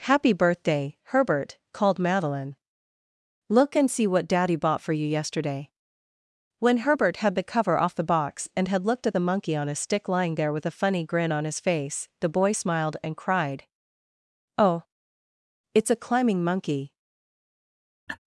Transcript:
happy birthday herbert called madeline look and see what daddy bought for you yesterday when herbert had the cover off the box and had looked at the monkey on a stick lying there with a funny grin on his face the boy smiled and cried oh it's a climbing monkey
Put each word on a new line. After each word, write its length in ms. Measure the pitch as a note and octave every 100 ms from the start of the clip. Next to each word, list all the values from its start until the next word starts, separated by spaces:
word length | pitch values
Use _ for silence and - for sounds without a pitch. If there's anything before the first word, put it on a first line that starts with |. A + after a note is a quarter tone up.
happy 280 | - C#4+ C4
birthday 640 | F#3 F3 F3 - D3 C#3 - -
herbert 460 | C4 B3+ D3 C#3 - _
called 260 | - G3+ F3+
madeline 560 | F3 F#3+ D#3 C#3 C3+ C#3 _ _ _ _ _ _ _ _ _
look 260 | A3 C#4+
and 140 | D#4 C4+
see 180 | - G#3+
what 200 | F3+ E3
daddy 280 | F3+ F3+
bought 260 | E3 D#3+ D3+
for 120 | -
you 120 | D#3
yesterday 640 | D3+ D3+ D3+ E3 D3 C#3 C#3+ _ _ _ _ _ _ _ _ _
when 200 | A#3 B3
herbert 400 | C4 D4 G3+ -
had 180 | G#3+
the 80 | F#3+
cover 340 | - A#3 G3+ D#3+
off 160 | F3
the 100 | -
box 460 | D#3+ E3 C#3+ - -
and 120 | - F#3
had 160 | F#3+
looked 220 | G3 B3
at 80 | A#3
the 80 | F#3+
monkey 380 | F3 F#3+ - D3+
on 100 | D3
a 80 |
stick 320 | D3 - G#3 -
lying 300 | F#3 F3+ D#3+
there 160 | D3+
with 120 | D3+
a 140 | E3 -
funny 260 | G3 F#3
grin 280 | D#3+ E3+ E3
on 100 | D3+
his 160 | D#3 -
face 480 | F#3+ E3 C#3 - - _
the 80 | F3
boy 240 | F3+ G3
smiled 460 | G#3+ F#3 E3 D#3 D3+
and 160 | D#3+ D#3
cried 460 | - F#3 D3 C#3 _ _ _ _ _ _ _ _ _ -
oh 280 | G3+ E3+ - _ _ _ _ _ _ _ _
it's 160 | A3 A3
a 60 | A3+
climbing 480 | - A#3+ B3 F#3
monkey 500 | E3+ F#3 - C#3 C#3 _ _ _ _ _ _ _ _ _ _ _ - -